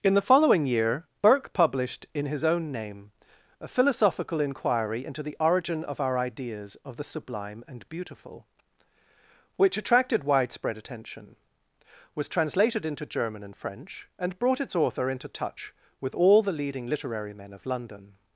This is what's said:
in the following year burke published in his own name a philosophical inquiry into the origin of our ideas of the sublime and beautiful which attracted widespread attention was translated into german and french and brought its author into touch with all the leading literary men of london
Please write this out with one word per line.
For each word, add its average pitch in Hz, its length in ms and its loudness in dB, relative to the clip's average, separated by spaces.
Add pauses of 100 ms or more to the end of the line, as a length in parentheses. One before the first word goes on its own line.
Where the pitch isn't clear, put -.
in 196 120 4
the 196 60 4
following 247 440 6
year 120 400 2 (160)
burke 254 320 4
published 131 600 0
in 143 100 -2
his 139 180 -4
own 160 280 0
name 104 400 -8 (480)
a 156 80 -12
philosophical 220 760 2
inquiry 123 640 0
into 151 160 -8
the 143 180 -8
origin 165 440 0
of 143 180 -6
our 131 160 0
ideas 117 680 -6
of 123 140 -12
the 147 60 -6
sublime 110 640 -8
and 120 200 -14
beautiful - 600 -14 (1080)
which 190 200 4
attracted 247 460 2
widespread 135 520 2
attention 113 600 -14 (800)
was 147 120 -2
translated 180 560 2
into 156 220 -4
german 110 380 -2
and 101 120 -12
french - 520 -10 (100)
and 180 220 -4
brought 254 200 2
its 269 160 -6
author 139 320 2
into 131 200 -4
touch - 440 -8 (300)
with 131 140 -6
all 196 260 6
the 196 100 -2
leading 143 360 -4
literary 110 480 -4
men 101 180 -14
of 98 140 -12
london 107 460 -6 (220)